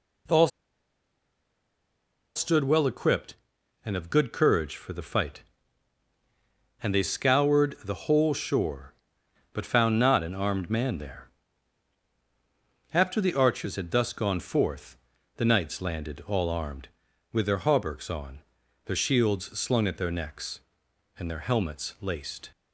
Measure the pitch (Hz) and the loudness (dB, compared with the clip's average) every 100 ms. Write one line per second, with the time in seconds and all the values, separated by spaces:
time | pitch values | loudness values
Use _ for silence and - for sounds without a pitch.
0 | _ _ - 160 165 _ _ _ _ _ | _ _ 0 4 4 _ _ _ _ _
1 | _ _ _ _ _ _ _ _ _ _ | _ _ _ _ _ _ _ _ _ _
2 | _ _ _ - - 160 135 156 139 - | _ _ _ -8 2 2 4 2 2 0
3 | 165 95 - - _ _ _ _ 110 95 | 2 2 -2 -20 _ _ _ _ -4 -4
4 | 85 151 139 - 151 92 76 - - 85 | 2 2 2 2 4 4 0 -8 -8 -10
5 | - 110 73 - _ _ _ _ _ _ | -2 -2 -2 -8 _ _ _ _ _ _
6 | _ _ _ _ _ _ _ _ 107 98 | _ _ _ _ _ _ _ _ 0 0
7 | 95 - 135 135 147 147 147 - 98 98 | 0 0 2 4 4 2 2 -2 -8 -6
8 | - 151 156 143 - 135 85 69 69 _ | 2 2 2 -2 0 0 0 -4 -14 _
9 | _ _ _ _ _ - - 123 113 110 | _ _ _ _ _ -8 0 2 4 4
10 | 127 117 82 95 101 98 87 110 131 82 | 4 2 0 -2 -2 -2 -2 -2 -2 -4
11 | 71 65 - _ _ _ _ _ _ _ | -8 -12 -20 _ _ _ _ _ _ _
12 | _ _ _ _ _ _ _ _ _ 165 | _ _ _ _ _ _ _ _ _ 0
13 | 180 226 185 143 131 - 101 95 85 123 | 2 2 0 4 4 2 -6 -6 0 0
14 | 117 - 104 92 - - 95 71 - - | 0 -2 -2 -2 0 0 0 -2 -14 -20
15 | _ _ _ - 117 110 78 - 90 80 | _ _ _ -2 2 2 0 -6 -6 -4
16 | 76 73 82 98 85 85 76 71 - _ | -6 -10 -4 -2 0 -2 -4 -8 -16 _
17 | _ _ _ 117 101 98 139 139 87 - | _ _ _ -2 0 0 2 2 0 -8
18 | - 80 71 71 _ _ _ _ - 95 | -8 -8 -8 -16 _ _ _ _ -6 -4
19 | - 131 113 98 - - - 123 101 85 | 0 2 2 0 -6 -10 0 2 2 -2
20 | 87 85 76 - - - _ _ _ _ | -4 -2 -6 -10 -12 -14 _ _ _ _
21 | _ - 85 82 101 120 85 73 - - | _ -10 -8 -6 0 0 0 -6 -12 -8
22 | 98 82 73 - - _ _ | -6 -6 -8 -14 -18 _ _